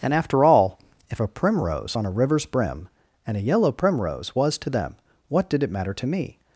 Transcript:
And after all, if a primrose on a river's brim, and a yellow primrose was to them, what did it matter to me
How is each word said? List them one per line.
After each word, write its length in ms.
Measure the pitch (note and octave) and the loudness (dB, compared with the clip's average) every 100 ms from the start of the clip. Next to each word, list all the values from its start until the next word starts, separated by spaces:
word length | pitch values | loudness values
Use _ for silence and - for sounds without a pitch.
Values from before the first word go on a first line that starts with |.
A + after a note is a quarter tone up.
And 120 | C3 | 0
after 300 | D3+ - C3+ | -2 2 4
all, 360 | D3+ C3+ F#2+ - _ _ _ | 6 6 4 -2 _ _ _
if 120 | - | -4
a 80 | G#2+ | -4
primrose 680 | - F#3 G#3+ F2 D2 - | 0 0 2 0 -4 -4
on 100 | A#2 | -4
a 60 | G2+ | -4
river's 340 | G2 C3+ D3+ | 0 0 0
brim, 440 | - C3 F#2 C2+ F#2 _ _ _ | 0 -2 -2 -4 -12 _ _ _
and 100 | - | -6
a 60 | G#2 | -4
yellow 300 | G#2 G#3 F3+ | 0 2 2
primrose 640 | - F#3+ D#3 F2 C2 - | 2 0 0 -2 -6 -6
was 220 | - C#3+ - | 0 0 -2
to 100 | - | -4
them, 260 | B2+ D#2 - _ _ _ | -4 -4 -8 _ _ _
what 200 | D#3 F#3+ | -2 0
did 140 | D3 | -2
it 80 | B2+ | 0
matter 220 | G2 F#2+ | -2 -4
to 140 | G2 B2+ | -4 -4
me 320 | F#3 A2 - _ | -4 -8 -12 _